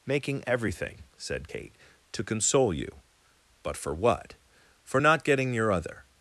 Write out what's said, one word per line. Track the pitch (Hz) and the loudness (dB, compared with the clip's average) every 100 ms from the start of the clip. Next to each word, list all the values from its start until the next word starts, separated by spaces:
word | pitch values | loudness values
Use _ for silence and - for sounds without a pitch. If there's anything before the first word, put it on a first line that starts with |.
"Making | - 139 139 139 - | -2 -2 -2 -6 -2
everything," | 123 107 85 60 - - _ | -2 -2 -4 -10 -12 -20 _
said | - 65 65 | -8 -8 -8
Kate. | - - _ - _ _ | -12 -14 _ -20 _ _
"To | - | -8
console | 98 110 - 139 123 | -4 0 2 4 4
you." | 78 - - _ _ _ _ _ _ | 2 -6 -12 _ _ _ _ _ _
"But | 80 71 | -10 -6
for | 69 | -6
what?" | 78 117 95 - - _ _ _ _ | 0 2 2 -4 -20 _ _ _ _
"For | - 135 | -2 4
not | 151 160 | 4 4
getting | 151 135 131 | 2 2 2
your | 117 110 | 0 2
other." | 92 80 - - _ | 2 -2 -14 -20 _